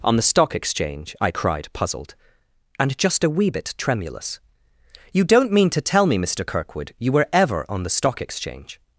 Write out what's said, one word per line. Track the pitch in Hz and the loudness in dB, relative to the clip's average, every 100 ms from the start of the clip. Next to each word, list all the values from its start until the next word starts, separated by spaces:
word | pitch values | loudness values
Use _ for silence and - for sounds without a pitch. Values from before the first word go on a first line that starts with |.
On | - | 4
the | 113 - | 2 2
Stock | - 156 | 2 2
Exchange!" | - - - 76 71 80 - | 0 -6 -4 -4 -6 -14 -4
I | 95 | -2
cried, | - 98 76 - | 0 -2 -2 -8
puzzled, | - - 64 71 - _ _ _ _ _ - | -6 -4 -4 -12 -20 _ _ _ _ _ -2
and | 135 131 | -2 0
just | 190 - | 0 2
a | 165 | 0
wee | 156 202 | 2 0
bit | 90 - - | -2 -8 -6
tremulous." | - 117 82 58 - - _ _ _ _ _ - - | -4 -2 -4 -10 -12 -14 _ _ _ _ _ -20 -4
You | 185 | 0
don't | 185 233 262 | 6 6 6
mean | 202 190 | 4 4
to | 156 | 2
tell | - 196 190 | 0 2 4
me, | 101 | 2
Mister | 90 - | 0 -4
Kirkwood, | 95 90 76 76 71 - | -4 -4 -4 -10 -10 -4
you | 120 | 0
were | 143 147 | 2 2
ever | 180 180 87 67 | 2 2 0 -4
on | 98 | -4
the | 90 | -4
Stock | - 139 - | -2 -2 -2
Exchange | - - - 64 69 - _ | -10 -8 -10 -12 -18 -20 _